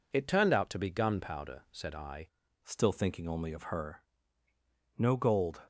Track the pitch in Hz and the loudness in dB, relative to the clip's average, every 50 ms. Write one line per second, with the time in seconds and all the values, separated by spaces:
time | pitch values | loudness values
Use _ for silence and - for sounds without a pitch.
0 | _ _ - 135 135 - - 196 214 196 143 101 95 - - 95 95 98 85 - | _ _ 0 0 2 4 4 4 6 6 6 4 2 0 -2 -2 -2 -2 0 2
1 | 110 110 107 92 - - 80 71 73 - 65 67 _ _ - - - 82 76 76 | 2 2 2 0 -2 -6 -8 -8 -8 -10 -12 -14 _ _ -14 -8 -8 -8 -8 -8
2 | 76 71 71 78 82 _ _ _ _ _ _ _ _ - - - 120 104 92 - | -10 -10 -10 -10 -12 _ _ _ _ _ _ _ _ -14 -2 2 2 2 2 2
3 | 101 92 - - 82 82 82 82 82 80 78 80 - - 90 82 78 76 - - | -2 -2 -2 -2 -6 -4 -4 -2 -4 -4 -6 -8 -8 -6 -6 -4 -6 -8 -10 -16
4 | _ _ _ _ _ _ _ _ _ _ _ _ _ _ _ _ _ _ _ - | _ _ _ _ _ _ _ _ _ _ _ _ _ _ _ _ _ _ _ 0
5 | 113 120 131 127 120 120 107 98 90 85 80 - - | 2 2 2 4 4 4 4 4 2 0 -4 -8 -16